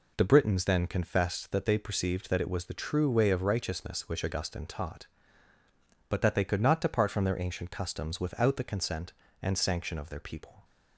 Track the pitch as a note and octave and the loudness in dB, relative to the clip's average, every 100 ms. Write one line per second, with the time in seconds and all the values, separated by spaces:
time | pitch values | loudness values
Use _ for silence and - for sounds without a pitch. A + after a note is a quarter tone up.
0 | _ - G2 C#3 A2 F#2 - F2+ F2 F2+ | _ 0 6 8 6 0 4 2 2 -2
1 | F2 F#2 F2 - - G2 - G#2+ - - | 0 0 0 -4 -4 -2 2 0 -2 -4
2 | F#2 F#2 - F#2 - F2+ - - - D3+ | -2 -2 0 0 0 -4 -4 -8 -2 0
3 | D3+ A2+ G#2 F#2 F#2+ A#2 - F#2 E2 - | 2 4 4 4 2 0 -2 -6 -6 -10
4 | - E2 E2 D#2 D#2 - D#2+ - E2+ - | -6 -4 -2 -4 -6 -10 -10 -6 -6 -8
5 | - _ _ _ _ _ _ _ _ _ | -20 _ _ _ _ _ _ _ _ _
6 | _ G2+ G#2+ G#2 G2 G2 A#2+ E3 - - | _ 2 2 2 0 2 2 2 0 2
7 | G#2 - F#2+ F#2+ F2+ - F2 - F2+ - | 0 2 0 0 -4 -6 -10 -6 -8 -4
8 | D#2 E2 F2 - B2 C3+ - G2 - D#2+ | -6 -4 -4 0 0 0 -4 -4 -4 -6
9 | F2 _ _ _ F#2 F#2+ - F2 - D#2+ | -8 _ _ _ -4 -2 0 -2 -2 -8
10 | D2 D2 - D#2 - - _ _ _ | -8 -10 -10 -12 -14 -20 _ _ _